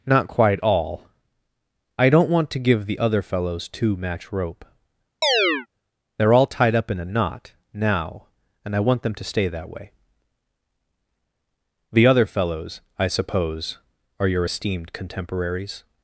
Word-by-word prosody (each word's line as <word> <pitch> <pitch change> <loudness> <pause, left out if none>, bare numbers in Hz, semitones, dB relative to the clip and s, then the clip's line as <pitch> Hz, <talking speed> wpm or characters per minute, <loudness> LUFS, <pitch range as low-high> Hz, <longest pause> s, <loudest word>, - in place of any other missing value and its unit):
"Not 135 0 +4
quite 105 -4 +3
all. - - 0 0.9
I 125 +1 +6
don't 160 +4 +6
want 165 -3 +2
to 140 - -4
give 125 -5 +2
the 105 - -4
other 110 -3 +1
fellows 90 -2 -4
too 100 +5 -2
match 90 +3 -8
rope. 90 -4 -6 1.5
They're 110 +1 +4
all 130 +3 +7
tied 115 -3 +2
up 115 0 0
in 100 - -3
a 85 - -7
knot, 100 0 -4 0.2
now, 105 -6 -2 0.4
and 105 0 -6
I 100 - +1
want 125 +2 +1
them 115 -2 -3
to - - -11
stay 105 -4 -1
that 85 -2 -8
way." - - -15 2.0
"The 115 +1 +7
'other 125 -3 +6
fellows,' 85 -3 -4 0.2
I - - +2
suppose, 80 -3 -3 0.4
are 100 - +1
your 90 -1 0
esteemed 85 -1 -4
contemporaries?" 90 +1 -7
100 Hz, 145 wpm, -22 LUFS, 90-115 Hz, 2.0 s, all